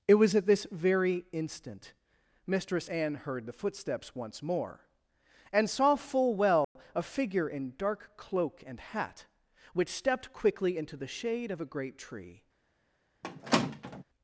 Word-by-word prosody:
It 200 - +12
was 215 -1 +7
at 210 -3 +5
this 205 0 +5
very 185 0 +3
instant 155 - -8 0.5
Mistress 185 -2 -1
Anne 160 -4 -1
heard 130 -5 -7
the 120 - -9
footsteps 200 -6 -5
once 115 -4 -9
more, 170 +4 -4 0.6
and 210 +1 +5
saw 285 +2 +6
full 260 -4 +2
well 190 -8 +4 0.2
a 170 - 0
figure 195 - -1
in 135 -3 -7
dark 205 +1 -3
cloak 175 - -3
and 125 -3 -13
hat - - -6 0.5
which 180 -1 +2
stepped 255 +8 -1
quickly 185 - +1
into 155 0 -7
the 135 - -8
shade 235 - -3
of 180 -3 -6
a - - -3
great 135 -2 -7
tree. 90 -7 -14
180 Hz, 145 wpm, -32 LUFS, 150-205 Hz, 0.6 s, It